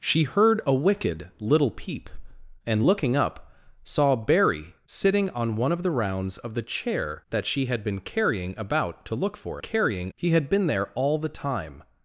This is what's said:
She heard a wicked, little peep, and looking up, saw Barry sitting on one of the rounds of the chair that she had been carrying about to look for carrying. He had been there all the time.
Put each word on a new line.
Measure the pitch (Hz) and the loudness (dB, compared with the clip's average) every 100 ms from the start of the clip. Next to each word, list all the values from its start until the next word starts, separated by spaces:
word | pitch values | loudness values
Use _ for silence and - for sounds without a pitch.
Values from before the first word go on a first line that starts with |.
She | - 165 | 2 2
heard | 147 196 220 220 | 2 4 4 4
a | - | 2
wicked, | 131 165 202 87 80 80 - | 2 2 2 -2 -2 -10 -8
little | 107 156 131 | 2 4 4
peep, | - - 156 - - - - - - | 0 -8 -8 -8 -10 -12 -16 -20 -12
and | - 107 | 0 4
looking | 135 202 - 139 | 4 4 2 2
up, | 107 - - - - - | 0 -4 -18 -20 -20 -14
saw | - - 143 | -2 2 4
Barry | 123 107 175 180 78 78 - - | 2 4 4 4 0 -8 -18 -6
sitting | - 196 202 196 | 2 2 4 0
on | 123 117 107 | -2 -2 0
one | 131 | 0
of | 175 | 0
the | 180 | 0
rounds | 139 101 95 95 - | 0 0 0 -2 -4
of | 117 | -6
the | 110 | -6
chair | 110 - 240 180 78 76 _ | -6 -6 -4 -4 -4 -8 _
that | 110 | -4
she | - 139 | -2 -2
had | 127 120 | -2 -2
been | 104 98 | -2 -4
carrying | - - 208 104 90 95 | -4 0 0 0 -4 -6
about | 101 151 95 - - | -4 -2 -2 -6 -6
to | |
look | 113 196 | -4 -4
for | - 87 73 | -4 -10 -8
carrying. | - 220 175 92 90 | -4 0 0 0 -6
He | - 170 | -2 2
had | 165 143 | 2 2
been | 196 180 | 2 2
there | 101 101 | 0 0
all | - 139 151 | -2 0 0
the | 151 | -4
time. | - 143 117 78 73 - _ | -6 -4 -4 -6 -12 -20 _